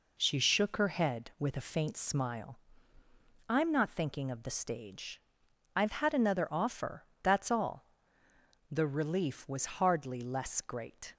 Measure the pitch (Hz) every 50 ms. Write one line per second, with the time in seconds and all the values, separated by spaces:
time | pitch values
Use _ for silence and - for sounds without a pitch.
0 | _ _ _ _ - - - 139 - - - - 208 - - - 208 180 - -
1 | 170 143 120 117 120 - - _ 143 143 - - - - - 165 156 156 - -
2 | - - - 143 135 123 120 113 - - 123 - _ - - - _ _ _ -
3 | _ _ - _ _ - _ - - - 226 269 320 339 311 277 214 - - -
4 | 160 147 - 151 135 131 123 113 117 127 - - - - 117 117 113 101 95 -
5 | - - - - _ _ _ _ _ _ _ _ _ _ _ 180 208 214 - -
6 | 302 302 302 269 226 208 190 180 160 - 156 160 196 254 - - - - - -
7 | - _ _ _ - 185 196 196 - - 240 226 190 123 - - _ _ _ _
8 | _ _ _ _ _ _ _ _ _ _ _ _ _ _ 143 151 160 147 139 151
9 | 156 151 170 190 185 139 - - - - 135 131 - - - - 190 185 175 160
10 | 139 131 127 123 120 123 127 131 127 - - - - - - 120 117 127 _ _
11 | - - -